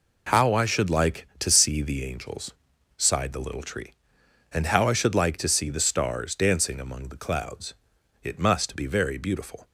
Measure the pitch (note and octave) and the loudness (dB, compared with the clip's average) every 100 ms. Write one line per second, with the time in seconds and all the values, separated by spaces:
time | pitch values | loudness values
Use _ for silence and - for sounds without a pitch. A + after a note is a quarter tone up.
0 | _ _ - A2 B2+ A2 A2+ - F#2+ D#2 | _ _ 2 4 6 4 2 0 2 4
1 | E2 D2+ - - - - - D2+ C#2+ C#2 | 2 0 -16 -6 2 4 4 0 -2 -4
2 | C2 B1 G1+ G1+ - _ _ _ _ - | -6 -8 -10 -10 -12 _ _ _ _ -2
3 | - C#2 C2+ C2+ B1+ A#1+ - A#1+ - _ | 0 2 -2 -4 -6 -8 -8 -12 -12 _
4 | _ _ _ _ _ E2+ D#2+ F#2+ A#2+ A#2+ | _ _ _ _ _ -2 2 4 4 2
5 | A#2 G2 E2+ E2 - - D2+ D2 - - | 2 4 2 0 0 0 0 0 0 0
6 | B1+ B1 A#1 - G2 F2 - C2 B1+ B1+ | -2 -2 -6 0 2 2 0 -4 -8 -10
7 | C2 - - D#2 - - - - _ _ | -10 -10 -4 -4 -4 -12 -14 -16 _ _
8 | _ _ C2+ - G2 G2+ - - C2+ G2 | _ _ -10 0 2 2 -2 -6 -2 0
9 | D2+ C2+ F2+ F#2+ - - - | 0 -2 -2 -4 -6 -16 -18